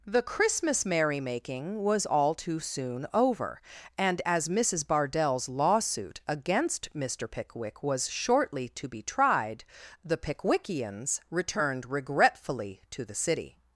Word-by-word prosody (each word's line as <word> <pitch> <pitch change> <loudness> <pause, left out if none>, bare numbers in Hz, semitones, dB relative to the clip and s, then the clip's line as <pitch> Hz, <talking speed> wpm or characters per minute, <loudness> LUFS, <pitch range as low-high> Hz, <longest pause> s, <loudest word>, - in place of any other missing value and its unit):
The 245 +4 +3
Christmas 410 - +2
merrymaking 150 - -1
was 210 -1 +2
all 150 +1 +4
too 165 0 -5
soon 130 -3 -5
over, 245 +2 +2 0.4
and 185 -2 +2
as 170 -2 +2
Missus 195 -4 +2
Bardell's 145 -3 +1
lawsuit 155 - +1
against 185 - 0
Mister 130 -6 -4
Pickwick 105 +5 -9
was 135 -2 0
shortly 240 - +1
to 140 - -9
be 115 -4 -12
tried, 110 - +2 0.4
the 165 -2 0
Pickwickians 145 - -2
returned 150 -7 -1
regretfully 130 -6 +1
to 130 - -8
the 105 - -15
city. 160 +10 -2
150 Hz, 120 wpm, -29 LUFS, 130-200 Hz, 0.4 s, all